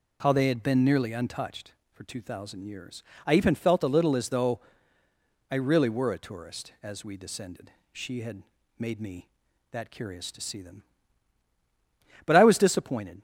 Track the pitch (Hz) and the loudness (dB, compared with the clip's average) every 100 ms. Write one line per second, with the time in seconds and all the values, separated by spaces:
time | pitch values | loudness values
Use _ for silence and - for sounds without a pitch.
0 | _ _ 143 139 135 120 139 131 131 143 | _ _ 2 2 2 0 0 2 4 2
1 | 117 117 120 - 113 - - _ _ _ | 0 -4 -6 -6 -10 -12 -20 _ _ _
2 | 107 123 104 104 104 98 101 98 87 - | -14 -12 -10 -10 -10 -12 -12 -12 -14 -20
3 | _ - - 160 151 143 180 180 139 147 | _ -10 4 4 4 2 4 4 4 2
4 | 165 131 113 127 127 117 _ _ _ _ | 4 0 0 -2 -2 -4 _ _ _ _
5 | _ _ _ _ _ 135 131 160 127 110 | _ _ _ _ _ -4 2 2 2 0
6 | 131 90 - 92 82 - - _ 107 101 | -4 -4 -10 -14 -14 -16 -18 _ -14 -12
7 | 107 95 92 - 92 87 - _ _ - | -12 -14 -12 -12 -12 -16 -20 _ _ -14
8 | - 123 113 98 - _ _ _ 117 107 | -10 -8 -8 -12 -16 _ _ _ -8 -6
9 | 107 90 _ _ _ _ _ 120 110 - | -8 -12 _ _ _ _ _ -12 -12 -12
10 | 110 87 - - - 104 90 98 _ _ | -12 -10 -14 -12 -12 -12 -16 -20 _ _
11 | _ _ _ _ _ _ _ _ _ _ | _ _ _ _ _ _ _ _ _ _
12 | _ - - 160 226 190 190 - - 120 | _ -14 4 8 8 8 4 2 -4 -8
13 | 92 90 | -8 -14